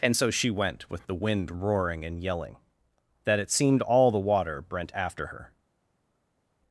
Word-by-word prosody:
And 120 -2 +4
so 115 - +3
she 125 +2 +2
went 100 -4 -3
with - - -10
the 95 - -5
wind 100 -2 -2
roaring 90 -6 -1
and 85 +1 -9
yelling, 90 -3 -5 0.7
that 105 -1 +4
it 100 -2 -4
seemed 135 -3 +4
all 125 +1 +6
the 105 - 0
water 100 +1 0
brent - - -8
after - - -4
her. - - -16
105 Hz, 170 wpm, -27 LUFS, 90-115 Hz, 0.7 s, all